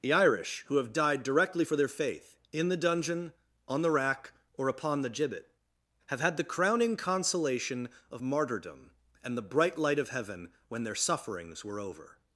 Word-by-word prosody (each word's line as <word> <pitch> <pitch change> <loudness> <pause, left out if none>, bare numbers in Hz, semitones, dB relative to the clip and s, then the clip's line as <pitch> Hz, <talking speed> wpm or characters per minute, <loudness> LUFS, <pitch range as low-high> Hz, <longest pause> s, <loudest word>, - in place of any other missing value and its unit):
The - - +2
Irish - - +4
who 140 - +2
have 120 -6 0
died 150 -4 +3
directly 170 +6 +3
for 155 -1 +1
their 145 -2 +3
faith - - -5 0.2
in 160 +3 +1
the 185 - +1
dungeon, 170 0 0 0.3
on 135 +3 -1
the 165 -1 +3
rack, 135 -2 +1 0.2
or 135 0 0
upon 145 +1 -1
the 125 - -2
gibbet, 110 - -3 0.6
have - - -4
had - - +3
the - - +1
crowning 225 +5 +3
consolation 160 -10 0 0.2
of 125 - -11
martyrdom 125 - -3 0.3
and 120 -1 -5
the 120 - -3
bright 160 - +2
light 145 -2 +2
of 145 - -1
heaven 105 -9 -7 0.2
when 115 0 -5
their 105 -2 -5
sufferings 85 0 -2
were 105 0 -7
over. 100 - -12
140 Hz, 180 wpm, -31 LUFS, 120-165 Hz, 0.6 s, Irish